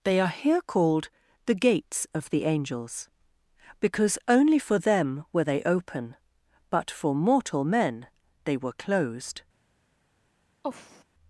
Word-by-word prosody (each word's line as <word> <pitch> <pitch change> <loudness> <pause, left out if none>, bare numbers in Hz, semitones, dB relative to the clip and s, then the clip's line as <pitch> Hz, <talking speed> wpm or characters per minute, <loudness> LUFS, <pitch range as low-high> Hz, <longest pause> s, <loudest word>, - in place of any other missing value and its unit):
They 190 -1 +3
are 185 -2 +2
here 315 +5 +2
called 160 - +1 0.4
the 235 - +3
gates 235 +3 +1
of 150 -2 -6
the 155 -2 0
angels, 135 -7 -3 0.7
because 210 -1 +2
only 280 +6 +7
for 215 -7 +1
them 155 -10 +1
were 170 -2 +2
they 145 -2 -1
open, 145 -9 -2 0.6
but - - 0
for 150 -3 -2
mortal 165 - +2
men 145 - 0 0.4
they 145 -4 0
were 125 -1 -7
closed. 140 - -3
165 Hz, 120 wpm, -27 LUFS, 140-210 Hz, 0.7 s, only